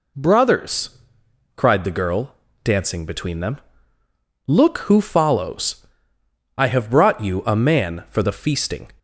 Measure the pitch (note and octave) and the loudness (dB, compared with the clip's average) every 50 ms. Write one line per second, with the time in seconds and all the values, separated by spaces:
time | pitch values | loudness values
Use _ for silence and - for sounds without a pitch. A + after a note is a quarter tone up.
0 | _ _ _ C3+ C3+ E3 G3+ A#3 C4 B3 F3 - - - - - - - _ _ | _ _ _ -2 2 4 4 4 4 4 2 0 -2 -8 -10 -10 -10 -12 _ _
1 | _ _ _ _ _ _ _ _ _ _ _ - - B2 G#2+ F#2+ F2 F#2+ E2 F#2+ | _ _ _ _ _ _ _ _ _ _ _ 0 2 2 2 2 0 -4 -4 -4
2 | F2+ F2 F2 G#2 C3 - _ _ _ _ _ _ _ - G#2 G2 F#2 - - E2+ | -2 -2 -2 -4 -4 -6 _ _ _ _ _ _ _ 0 0 0 -2 -4 -8 -8
3 | D#2+ D#2+ E2 - - F2+ E2+ E2 F2 G#2 C#3 - _ _ _ _ _ _ _ _ | -8 -8 -10 -8 -8 -6 -6 -4 -4 -6 -6 -8 _ _ _ _ _ _ _ _
4 | _ _ _ _ _ _ _ _ _ - C#3+ G3 D4 E4+ - - - - G3+ G#3+ | _ _ _ _ _ _ _ _ _ 0 4 4 4 4 2 -4 0 2 2 2
5 | G3+ - - F3 D#3 D3+ C3+ G#2 F2 E2+ - - - - - _ _ _ _ _ | 2 2 0 0 2 2 0 0 -2 -6 -8 -8 -8 -8 -8 _ _ _ _ _
6 | _ _ _ _ _ _ _ _ _ _ _ - C3+ A#2+ A#2+ C3 A2+ A2 B2 C#3+ | _ _ _ _ _ _ _ _ _ _ _ -4 -2 0 0 -2 -2 2 2 4
7 | F#3 G#3+ - - G#2+ G2 F#2 F#2+ - A2+ G#2+ G#2+ A#2+ D3 E3 C#3+ G2 E2+ E2+ E2+ | 4 4 2 0 -4 -4 -4 -2 -2 0 0 2 2 2 2 0 0 -2 -6 -10
8 | - _ - A2+ G2+ G#2 - - - D#3 D3 - - - E2+ B1 - - - _ | -12 _ -4 -2 -2 -2 -4 -2 -4 -4 -4 -2 -4 -8 -8 -10 -12 -20 -20 _